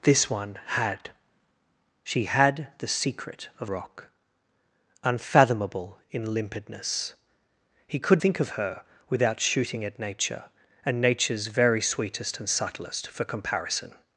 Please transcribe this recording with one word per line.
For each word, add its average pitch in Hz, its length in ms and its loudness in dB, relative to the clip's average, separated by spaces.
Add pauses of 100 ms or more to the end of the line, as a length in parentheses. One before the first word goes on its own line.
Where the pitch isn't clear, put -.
This - 280 4
one 104 340 -6
had: 107 460 -4 (920)
she 117 220 -2
had 139 440 4 (100)
the 120 80 -6
secret - 640 -6 (100)
of 107 120 -8
rock, 95 420 -8 (960)
unfathomable 113 960 4 (120)
in 113 160 -4
limpidness. 110 880 -6 (760)
He 139 100 -4
could 170 220 4
think 180 260 2
of - 160 -2
her 98 260 -4 (280)
without 113 300 2
shooting 120 440 -2
at 104 140 -8
nature, - 460 -6 (420)
and 123 160 2
nature's 120 460 2
very 113 340 4
sweetest - 560 -4
and 104 100 -6
subtlest, - 600 -4
for - 160 -6
comparison. - 680 -6 (240)